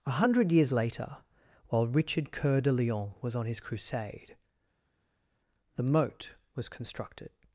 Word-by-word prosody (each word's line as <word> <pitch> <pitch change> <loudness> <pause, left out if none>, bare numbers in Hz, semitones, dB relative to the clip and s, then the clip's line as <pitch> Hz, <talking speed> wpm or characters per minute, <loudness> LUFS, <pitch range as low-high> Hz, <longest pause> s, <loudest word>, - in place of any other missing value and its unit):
A 140 +2 -1
hundred 240 -5 +5
years 155 -5 +6
later, 115 -2 -2 0.5
while 115 0 +2
Richard 155 +4 0
Coeur 140 -3 +2
de 140 +1 +3
Lion 115 -5 0
was 120 -1 -4
on 120 -1 -2
his 115 -1 -5
Crusade, 110 0 -5 1.4
the 125 - -2
moat 150 +4 0 0.2
was - - -6
constructed. - - -11
125 Hz, 135 wpm, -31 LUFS, 115-155 Hz, 1.4 s, years